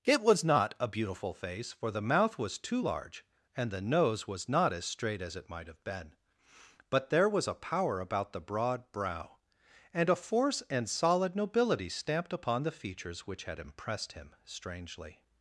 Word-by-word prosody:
It 280 +3 +6
was 220 -4 +7
not 150 -2 +5
a 125 - +1
beautiful 105 -4 -4
face, 95 +6 -7
for 115 - -4
the 105 0 -3
mouth 190 - +4
was - - -3
too 245 +2 -2
large, - - -4 0.3
and 120 -2 -1
the 100 -2 -5
nose 110 - +3
was 95 -3 -5
not - - +4
as 85 +1 -6
straight 105 -4 -3
as 90 0 -7
it 95 - -12
might 85 0 -10
have 80 -1 -18
been, 90 -6 -8 0.8
but 135 0 +2
there 170 +7 +7
was 200 -4 +2
a - - -2
power 170 - -1
about 100 +2 -2
the 100 - -8
broad 120 +7 -2
brow, 90 -6 -5 0.6
and 170 +1 +4
a - - +7
force 240 +10 +1
and 125 -4 0
solid 175 - +3
nobility 210 - +2
stamped 160 - -2
upon 125 -9 -1
the 160 +1 -3
features 90 - -9
which - - -9
had - - -8
impressed - - -7
him - - -17
strangely. 90 -2 -11
120 Hz, 185 wpm, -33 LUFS, -, 0.8 s, was